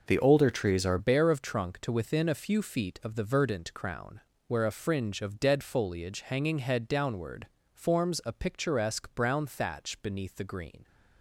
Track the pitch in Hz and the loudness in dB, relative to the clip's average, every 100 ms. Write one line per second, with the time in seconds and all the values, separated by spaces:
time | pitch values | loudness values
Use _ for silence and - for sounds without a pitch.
0 | - 95 135 147 135 - 107 95 92 90 | 2 4 8 8 8 4 2 4 2 2
1 | 104 135 165 151 - 110 90 - - 117 | 4 4 4 2 -2 -4 -4 -6 -4 -2
2 | 110 151 165 143 - 214 - 135 92 - | 0 0 0 -2 0 -2 0 -4 -4 -6
3 | 113 110 104 135 135 95 82 - 101 65 | -8 -6 0 2 2 -2 -8 -10 -8 -8
4 | 50 104 _ _ _ 120 110 - - 156 | -12 -18 _ _ _ 0 0 -2 -2 0
5 | 110 98 104 104 135 139 - 135 98 85 | -2 -4 -6 0 2 2 0 -2 -2 -4
6 | 85 101 - 131 151 156 123 123 113 143 | -8 -10 -6 -2 0 -2 0 -2 0 -2
7 | 143 101 76 58 - _ _ _ - 170 | -2 -4 -8 -12 -16 _ _ _ 0 2
8 | 175 165 117 - 185 - - 131 107 - | 2 -2 -6 -6 -8 -4 -2 0 0 -2
9 | - - 120 143 147 - 101 73 - - | -8 -2 0 0 -4 -4 -4 -4 -12 -8
10 | 107 98 95 - 98 95 80 - - _ | -6 -6 -8 -8 -8 -8 -10 -14 -20 _
11 | _ _ | _ _